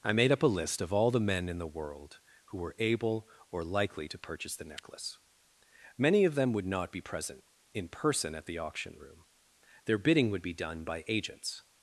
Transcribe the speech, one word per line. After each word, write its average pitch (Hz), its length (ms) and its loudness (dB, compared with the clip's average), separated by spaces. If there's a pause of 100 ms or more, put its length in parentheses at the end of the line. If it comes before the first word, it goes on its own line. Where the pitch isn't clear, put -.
I 104 100 2
made 120 180 6
up 135 100 4
a 160 60 6
list 87 340 0
of 90 100 -2
all 107 200 4
the 120 80 2
men 98 280 0
in 87 120 -4
the 85 80 -4
world 73 540 -10 (240)
who - 120 -10
were 85 220 -6
able 113 480 0 (240)
or 87 120 -4
likely 92 440 -2
to - 100 -10
purchase - 380 -10
the 80 100 -12
necklace. - 540 -14 (760)
Many 185 280 6
of 156 100 2
them 135 180 4
would 101 120 0
not 92 260 -2
be 90 100 -6
present 78 440 -8 (300)
in 90 160 -6
person 131 440 -2
at 78 120 -10
the 85 120 -6
auction 80 400 -8
room; 82 280 -20 (600)
their 110 120 4
bidding 131 340 6
would 95 100 -2
be 87 120 -4
done 82 320 -6
by 82 220 -6
agents. - 560 -4 (200)